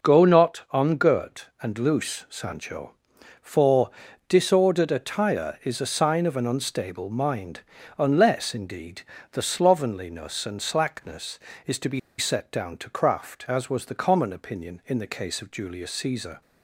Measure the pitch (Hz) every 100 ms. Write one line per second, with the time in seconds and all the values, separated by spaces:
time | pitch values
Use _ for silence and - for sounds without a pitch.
0 | - 147 180 170 170 - - 135 147 151
1 | 165 123 - - - _ 120 107 135 143
2 | - - - - - 80 - 82 69 _
3 | _ _ - - - - 139 131 120 -
4 | - - _ 185 - 190 190 175 160 135
5 | - - 208 107 78 - 135 117 127 -
6 | 156 160 170 135 120 131 - - 95 92
7 | 95 113 143 120 92 - _ - - -
8 | 143 147 214 - - 120 95 90 82 90
9 | - - - - - - 180 175 127 95
10 | 90 85 78 - - 101 - 156 156 -
11 | - 78 - - - - - 131 143 127
12 | _ - - 120 - 120 90 85 - -
13 | 147 90 - - - 127 - 127 - 117
14 | - 185 113 92 - 101 85 90 - 127
15 | 101 - 92 - 101 - 95 90 85 -
16 | 139 123 87 80 _ _